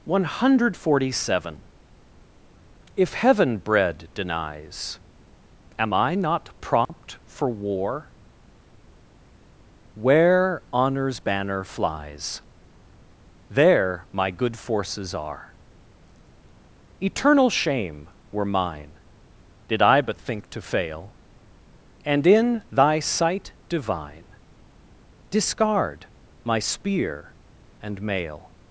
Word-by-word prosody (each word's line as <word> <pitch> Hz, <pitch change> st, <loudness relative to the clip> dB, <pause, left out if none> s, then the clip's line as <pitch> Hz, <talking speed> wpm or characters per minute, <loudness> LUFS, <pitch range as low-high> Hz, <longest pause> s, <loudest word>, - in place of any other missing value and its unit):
One 190 Hz, +4 st, +1 dB
hundred 240 Hz, -, +3 dB
forty 135 Hz, -6 st, +1 dB
seven 85 Hz, -4 st, -2 dB, 1.3 s
If 185 Hz, -2 st, +2 dB
Heaven 200 Hz, -, +4 dB
bread 85 Hz, -5 st, +1 dB
denies 80 Hz, -5 st, -6 dB, 0.8 s
Am 110 Hz, -2 st, -1 dB
I 165 Hz, -, +2 dB
not 170 Hz, -4 st, -2 dB
prompt -, -, -2 dB
for -, -, -4 dB
war? 100 Hz, -3 st, -5 dB, 1.8 s
Where 170 Hz, -, +4 dB
Honor's 135 Hz, 0 st, 0 dB
banner 100 Hz, -1 st, -2 dB
flies 75 Hz, -5 st, -6 dB, 1.1 s
There 90 Hz, -1 st, +4 dB
my 95 Hz, -1 st, 0 dB
good 115 Hz, +5 st, -3 dB
forces 100 Hz, -4 st, -4 dB
are. 75 Hz, -6 st, -9 dB, 1.4 s
Eternal 265 Hz, +6 st, +5 dB
shame 90 Hz, -, -2 dB, 0.2 s
were 105 Hz, -1 st, -2 dB
mine 85 Hz, -7 st, -4 dB, 0.7 s
Did -, -, -1 dB
I -, -, +8 dB
but -, -, -3 dB
think -, -, -8 dB
to -, -, -9 dB
fail, 80 Hz, +5 st, -5 dB, 0.9 s
And 145 Hz, +1 st, +1 dB
in 225 Hz, +3 st, +6 dB
Thy 150 Hz, +3 st, +5 dB
sight 170 Hz, +5 st, 0 dB, 0.2 s
divine 80 Hz, -, -5 dB, 1.0 s
Discard 215 Hz, 0 st, +1 dB, 0.4 s
my 115 Hz, -1 st, +1 dB
spear 180 Hz, -, -3 dB, 0.5 s
and 105 Hz, -2 st, -9 dB
mail. 90 Hz, -7 st, -6 dB
110 Hz, 90 wpm, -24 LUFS, -, 1.8 s, I